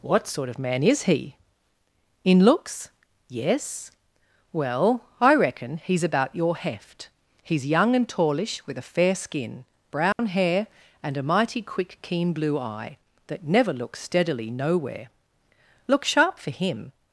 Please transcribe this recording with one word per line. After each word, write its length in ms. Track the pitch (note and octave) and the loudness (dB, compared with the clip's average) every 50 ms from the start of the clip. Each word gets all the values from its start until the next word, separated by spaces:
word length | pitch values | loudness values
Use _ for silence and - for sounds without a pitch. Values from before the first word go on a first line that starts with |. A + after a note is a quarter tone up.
"What 240 | - C3+ E3+ A3 - | 0 2 0 0 0
sort 240 | - - D#3 C3+ B2 | -2 -6 -6 -6 -6
of 80 | B2 | -6
man 240 | - C3 B2 B2+ B2+ | -6 -4 -2 0 4
is 220 | C#3+ G#3 D4 D4 - | 4 4 4 4 4
he?" 320 | - D#3+ - - C#3 - _ _ _ _ _ _ _ _ _ _ _ _ _ _ _ _ _ _ | 2 2 2 0 -10 -16 _ _ _ _ _ _ _ _ _ _ _ _ _ _ _ _ _ _
"In 200 | F#3 F#3 F#3 F#3 | 6 6 8 8
looks?" 460 | A3+ D#4 - _ - - - - - _ _ _ _ _ _ _ | 8 6 4 _ -12 -14 -14 -14 -16 _ _ _ _ _ _ _
"Yes!" 640 | _ B2 A2+ B2 D#3+ A#3 D4 - - - - - - _ _ _ _ _ _ _ _ _ _ _ _ | _ -10 -4 -2 -2 -2 -2 -4 -10 -12 -12 -14 -18 _ _ _ _ _ _ _ _ _ _ _ _
"Well, 540 | - D#3+ C#3+ B2+ B2 C3 E3+ G#3+ B3+ A#3 _ _ _ _ | -4 -2 -2 0 0 2 2 2 2 0 _ _ _ _
I 160 | A#3+ C4 D4+ | 6 6 6
reckon, 420 | C#4+ F#3 C3 - - B2 A#2 D3+ | 6 4 0 -2 -6 -10 -10 -10
he's 260 | E3 - - F#3 E3+ E3+ | -10 -2 0 0 2 2
about 320 | E3 D#3+ C#3 C3+ - - | 0 0 0 -2 -2 -2
your 220 | F3 E3 E3+ E3 | -2 -2 -2 -2
heft. 520 | - - E3+ A2 G2+ - - - _ - - _ _ _ _ _ _ _ | -4 -6 -8 -8 -8 -16 -20 -20 _ -20 -20 _ _ _ _ _ _ _
He's 240 | - E3+ D3 B2 | -2 -2 -2 0
young 300 | C#3+ D#3 E3 G3 A#3 B3+ | 2 2 4 4 4 4
and 100 | B3+ A#3+ | 2 0
tallish, 580 | - - - E3+ D3+ C#3+ D3+ G#3 A3+ - - _ | 0 0 0 0 2 2 -2 -4 -6 -8 -12 _
with 120 | - C3 | -12 -12
a 120 | B2 - - | -12 -12 -6
fair 240 | _ E3+ F3+ F#3 F#3+ | _ 2 2 2 2
skin, 520 | - - - - D3+ A#2 A2 - B2+ B2+ _ _ _ _ _ | -2 -8 -8 -8 -8 -6 -8 -10 -14 -16 _ _ _ _ _
brown 360 | - C#3+ E3 F#3 G#3 - A#3+ | -4 0 0 0 2 0 -2
hair, 400 | G#3 F3 G3 F#3 E3+ E3+ G3 G#3+ _ _ _ _ _ _ _ - | -2 0 0 2 2 2 0 -2 _ _ _ _ _ _ _ -8
and 140 | D3+ C#3 | -6 -6
a 60 | C#3+ C3 | -4 -2
mighty 380 | C#3+ E3+ G3+ A3+ A3+ - B3 | 0 2 2 2 0 -4 -10
quick 380 | G3 - - - F#3 - - _ | -10 -6 -6 -6 -6 -6 -8 _
keen 320 | - - F3+ E3+ F3 F3 E3 | -8 -6 -4 -2 0 -2 -2
blue 240 | D#3 D#3 D3+ D3 | -2 -2 -2 -2
eye, 400 | D3 B2+ A2 G#2+ G#2+ A2 - D3 _ _ _ _ _ _ | -2 -4 -6 -8 -10 -12 -12 -14 _ _ _ _ _ _
that 160 | - D3+ - E3+ | -12 -12 -10 -4
never 300 | C#3+ F3 A#3+ B3+ F#3+ C#3+ | 2 2 2 2 2 -2
looks 280 | B2 A#2+ - - - | -6 -8 -10 -10 -16
steadily 480 | - - - F3 F3 E3+ D3 A#2 A2+ A2 | -10 -2 0 0 0 0 -2 -4 -6 -8
nowhere. 600 | A#2+ B2+ C3+ D#3 F3 F3+ C#3+ A#2+ A2+ - A#2 A#2+ _ _ _ _ _ _ _ _ _ _ _ _ _ _ _ - | -6 -4 -2 0 0 -2 -2 -6 -10 -12 -14 -16 _ _ _ _ _ _ _ _ _ _ _ _ _ _ _ 0
Look 160 | C4+ C#4 - | 0 0 0
sharp 340 | - - D4 D#4 F#4 - - | 0 2 4 2 2 0 -8
for 120 | - - | -12 -12
him. 420 | B2 - F3+ F#3+ C#3 G#2+ - C3 _ _ _ _ | -6 -4 -4 -4 -4 -6 -10 -16 _ _ _ _